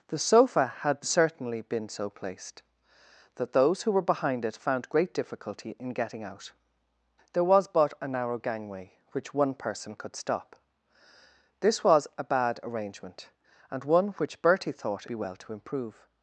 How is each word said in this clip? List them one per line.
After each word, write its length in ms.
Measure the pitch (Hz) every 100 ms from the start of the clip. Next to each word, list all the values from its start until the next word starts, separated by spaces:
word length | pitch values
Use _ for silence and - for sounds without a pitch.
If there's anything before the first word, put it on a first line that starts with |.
| _
The 120 | 156
sofa 480 | - 226 262 160 123
had 380 | - 147 139
certainly 560 | - 175 160 - 123 117
been 260 | - 117 107
so 220 | - 104
placed 540 | - 98 92 - - _ _ _ _ _ _ _
that 180 | - 123
those 300 | 135 139 185
who 80 | 226
were 100 | 196
behind 420 | 180 165 147 127
it 140 | 113 -
found 320 | - 131 -
great 240 | 151 180
difficulty 640 | - 123 - 107 101 110 -
in 140 | 127
getting 300 | 123 113 113
out; 280 | 101 95 - _ _ _ _ _ _ _ _
there 120 | 175
was 220 | 175 196 185
but 260 | 165 147 -
a 80 | 143
narrow 280 | 127 123 120
gangway, 600 | 123 113 104 95 92 _ _
which 200 | 139 -
one 200 | 139 139
person 420 | 131 113 101 107
could 200 | 107 -
stop. 420 | - - 107 - - _ _ _ _ _ _ _ _ _ _
This 220 | 196 220
was 240 | 202 156 - -
a 80 |
bad 340 | 139 135 120 117
arrangement, 680 | 120 117 104 98 92 - - _ _ _ _
and 160 | 131
one 240 | 139 170 202
which 320 | 190 156 -
Bertie 320 | 165 185 -
thought 320 | - 117 98 -
be 80 | 117
well 200 | 95 92
to 140 | -
improve. 540 | 107 - 139 117 _ _ _